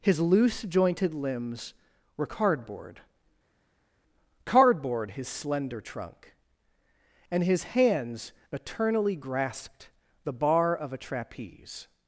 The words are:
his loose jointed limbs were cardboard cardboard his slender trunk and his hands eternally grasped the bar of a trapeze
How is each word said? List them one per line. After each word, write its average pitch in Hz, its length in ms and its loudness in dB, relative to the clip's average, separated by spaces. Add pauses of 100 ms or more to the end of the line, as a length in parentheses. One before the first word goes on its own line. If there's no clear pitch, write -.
his 170 180 2
loose 196 440 4
jointed 180 500 2
limbs 123 640 -6 (420)
were 151 80 -2
cardboard 117 760 -4 (1400)
cardboard 139 680 4
his 127 160 -10
slender 139 540 -4
trunk - 540 -12 (920)
and 180 140 0
his 180 200 2
hands 147 680 0 (200)
eternally 208 640 -2
grasped 135 760 -6 (360)
the 139 80 -4
bar 160 420 2
of 147 160 -8
a 131 60 -8
trapeze - 920 -10 (200)